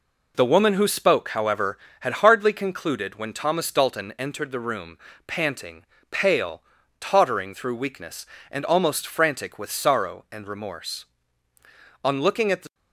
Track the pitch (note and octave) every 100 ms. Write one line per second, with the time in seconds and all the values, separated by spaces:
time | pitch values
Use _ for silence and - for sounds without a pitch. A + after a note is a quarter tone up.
0 | _ _ _ - B2+ E3+ G#3+ F#3+ G#3 -
1 | F#3+ C#3 - A2 G#2+ G#2 G2 G2+ - _
2 | B2+ - G#3 A3+ G#3+ G#3 G3 F#3 E3+ A#2+
3 | F#2+ - A2 - D3 E3 - - C3 A2+
4 | G2 - C3+ - C#3+ B2+ A#2 G#2+ E2+ E2
5 | - - - - D#3 B2+ F2 E2 _ _
6 | _ - G3 D3 F2+ D#2+ _ _ _ _
7 | - G3 D#3 G#2+ F#2+ F#2+ B2+ A#2+ C#3 -
8 | E2 - - - - C#3+ C#3+ F3 E3+ -
9 | - - D#3+ C3+ G2 - G2+ - D3+ B2+
10 | F#2 F2+ _ G#2+ G2+ G2+ G#2 E2+ - -
11 | - _ _ _ _ _ _ _ - _
12 | C3+ C#3 C#3 - G#3+ F3+ - _ _